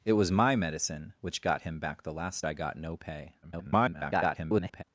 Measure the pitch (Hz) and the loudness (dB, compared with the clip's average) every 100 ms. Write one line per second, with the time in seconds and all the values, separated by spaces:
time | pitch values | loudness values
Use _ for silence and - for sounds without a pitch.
0 | 110 107 90 95 123 127 85 78 - 78 | 6 6 6 6 6 4 0 -2 -4 -6
1 | 78 - 90 - 92 78 87 78 78 71 | -10 -8 -6 -2 0 0 -2 -4 -6 -6
2 | 82 80 90 - 80 76 76 71 80 85 | -8 -6 -6 -4 -4 -2 -6 -6 -8 -8
3 | - 76 71 _ 82 82 90 104 123 78 | -10 -12 -12 _ -12 -12 0 2 2 -2
4 | 73 92 87 - 80 95 90 - - | -2 2 0 -2 0 0 0 -8 -14